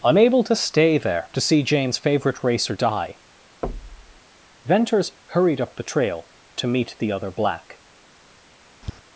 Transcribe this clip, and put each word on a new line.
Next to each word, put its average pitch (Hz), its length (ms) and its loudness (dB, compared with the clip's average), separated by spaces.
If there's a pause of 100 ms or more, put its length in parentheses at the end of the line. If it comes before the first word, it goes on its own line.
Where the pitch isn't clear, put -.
Unable 220 400 4
to 233 120 0
stay 160 420 2
there 87 360 -2
to - 60 -2
see 151 240 2
Jane's 135 360 0
favorite - 440 0
racer 120 320 0
die, 98 460 -4 (1500)
Venters 208 500 2 (140)
hurried 175 320 2
up - 160 -6
the 120 80 -10
trail 98 440 -2 (280)
to - 120 -4
meet 120 320 -2
the 107 120 -2
other 98 200 -6
black. - 500 -4 (1300)